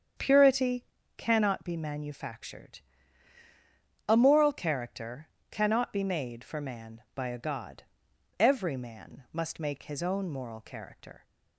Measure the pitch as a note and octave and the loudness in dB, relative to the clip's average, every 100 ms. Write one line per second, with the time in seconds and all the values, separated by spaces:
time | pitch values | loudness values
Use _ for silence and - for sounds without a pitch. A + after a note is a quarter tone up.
0 | _ _ - C#4 C#4 - B3+ B3 _ _ | _ _ 4 8 8 6 -2 -2 _ _
1 | _ - - A3+ G#3 F#3+ - E3+ D#3 D3 | _ -8 0 2 2 -2 -6 -6 -4 -4
2 | D3 D3 B2+ A2 - A2 A2+ - _ _ | -8 -8 -10 -10 -14 -14 -18 -20 _ _
3 | _ _ _ - - _ _ _ _ _ | _ _ _ -20 -20 _ _ _ _ _
4 | - A3+ C4 D4+ D4 C#4+ E3+ C#3 A#2+ - | 2 6 8 6 4 2 -2 -2 -6 -10
5 | A2+ B2+ D#3 _ _ - G#3+ A3+ A#3+ G3+ | -10 -10 -14 _ _ -2 0 2 0 -2
6 | G3 E3+ B2+ A#2 - D3+ C#3+ A#2+ A2+ A2+ | -2 -2 -4 -8 -8 -8 -6 -10 -14 -16
7 | _ - B2+ A#2+ D3+ C3+ F#2 C#2 _ _ | _ -6 -6 -4 -6 -6 -8 -16 _ _
8 | _ _ _ _ A#3 C4 F#3 C3 A#2+ A2+ | _ _ _ _ 4 4 -2 -4 -8 -14
9 | - - - D#3+ E3 - D3+ C#3+ - C#3+ | -16 -18 -8 -6 -6 -4 -6 -6 -8 -4
10 | F3 G3 F#3+ C#3 B2 A2+ - A#2 G#2 - | -2 -2 -4 -6 -8 -12 -12 -12 -12 -16
11 | - - _ _ _ | -18 -20 _ _ _